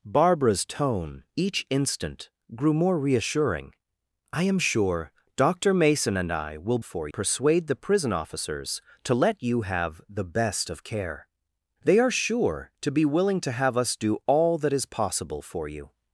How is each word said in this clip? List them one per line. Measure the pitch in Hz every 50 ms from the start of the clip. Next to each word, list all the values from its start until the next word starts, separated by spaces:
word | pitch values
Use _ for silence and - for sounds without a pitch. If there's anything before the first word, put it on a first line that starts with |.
| _
Barbara's | 104 98 143 160 180 180 151 135 117 101 87 -
tone | - - - 147 135 117 92 82 76 69 69 - _ _
each | - 180 202 - - - _
instant | 135 139 143 - - - - 78 69 - - _ _ _ _ _ -
grew | 113 139 156 151
more | 156 170 190 185
reassuring. | 156 135 143 135 113 - - - 147 151 120 87 71 67 69 - _ _ _ _ _ _ _ _ _ _ _ -
"I | 143
am | 180 196 196
sure | 185 139 - - 117 101 92 87 82 80 - _ _ _ _ _
Doctor | - 131 156 180 - - 202 190
Mason | 180 160 151 151 143 - 120 101
and | 92 90 85 85
I | 80 76 76 78
will | 78 87 107 123 120
for | - - - 87 78 76 -
persuade | - 101 - - - 120 151 160 180 165
the | 147 131
prison | - - - 202 202 156 120
officers | 95 82 78 - - - - - 78 71 69 - - - _ _ - _ _
to | - 120
let | 120 160 214 226 _
you | - 120 120 120
have | 104 92 95 87 85 85 82 82 _ _
the | 101 104 95
best | 87 80 110 113 107 95 - - -
of | 85 - _
care. | - 113 107 95 85 76 - - _ _ _ _ _ _ _ _ _ _ _
They | _ 143 180
are | 220 247 254
sure | - - - - 220 247 190 104 78 71 69 - _ _
to | - 147
be | 135 151 160
willing | 143 143 170 190 202 196 180
to | - 143 120
have | 120 135 131 113
us | 123 123 - -
do | _ 110 107 107 - _
all | - 139 151 165 170 170
that | 160 147 143 139
is | 135 -
possible | _ - - 107 92 - - 90 73 76 73
for | - - - 87 78 76
you." | 76 73 71 71 _ _ _ _